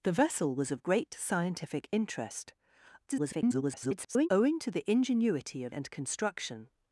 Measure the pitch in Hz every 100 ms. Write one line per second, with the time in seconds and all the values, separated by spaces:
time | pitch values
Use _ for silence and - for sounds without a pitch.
0 | 196 175 311 - 151 131 139 135 170 190
1 | - - - 185 175 175 151 147 - 214
2 | 214 - 110 - - _ _ _ - -
3 | _ 269 147 165 233 135 139 135 131 -
4 | - 247 330 190 262 320 - 175 - 226
5 | 254 233 233 151 - 135 123 143 139 -
6 | 131 - 208 - - 113 110 _ _